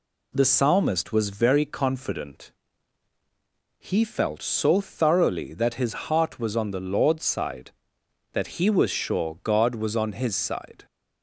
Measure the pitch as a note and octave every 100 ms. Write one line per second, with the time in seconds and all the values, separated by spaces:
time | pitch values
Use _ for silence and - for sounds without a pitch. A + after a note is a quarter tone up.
0 | _ _ _ C3+ C3 - C#3 F#3 D#3 F#2
1 | - A2 G#2 G2+ A#2+ C#3+ D3+ - C3+ C3
2 | - D#2+ D2 C2+ - _ _ _ _ _
3 | _ _ _ _ _ _ _ _ - G3+
4 | A3 - F2 D#2 - - C#3 F#3+ - -
5 | D#3 F3 D3+ F2 C#2 E2 A#2 A2+ B2 -
6 | - D#3+ D#3+ - A2+ A2 G#2+ F#2+ F#2 G2+
7 | C#3 D#3+ - - D2+ C2 C2 _ _ _
8 | _ _ _ G#2+ F#2+ - F#3+ G3+ A2 -
9 | - G2 E2 D#2+ - G#2+ A#2+ A#2 G#2+ A2
10 | G#2+ G2 B2+ G2 - - - - - _
11 | _ _